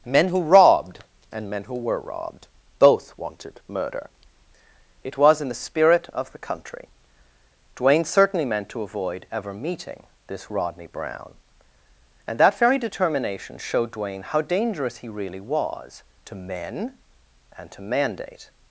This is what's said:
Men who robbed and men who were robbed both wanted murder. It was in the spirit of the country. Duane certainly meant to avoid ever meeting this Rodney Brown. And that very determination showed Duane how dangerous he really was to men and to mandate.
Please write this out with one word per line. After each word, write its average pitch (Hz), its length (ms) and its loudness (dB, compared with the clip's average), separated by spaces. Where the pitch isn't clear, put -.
Men 143 240 4
who 180 120 0
robbed 151 640 6
and 110 160 -8
men 101 180 -6
who 120 100 -10
were 117 240 -2
robbed 50 480 -10
both 139 400 8
wanted - 480 -12
murder. 92 420 -6
It 135 120 -10
was 151 260 6
in 139 80 -4
the 120 60 -4
spirit 165 540 2
of - 220 -8
the - 80 -20
country. - 500 -10
Duane 143 300 4
certainly 190 400 2
meant 107 240 -2
to 120 120 -8
avoid 95 500 -6
ever 101 220 -6
meeting 135 520 -10
this - 240 -12
Rodney 87 380 -6
Brown. 76 480 -10
And 117 140 -6
that 180 180 6
very 254 220 2
determination 147 800 -4
showed 117 320 -2
Duane 101 320 -6
how 151 180 -2
dangerous 175 560 -4
he 120 120 -14
really 98 320 -8
was 107 600 -6
to - 100 -14
men 95 600 -8
and 87 160 -16
to - 120 -18
mandate. 113 680 -6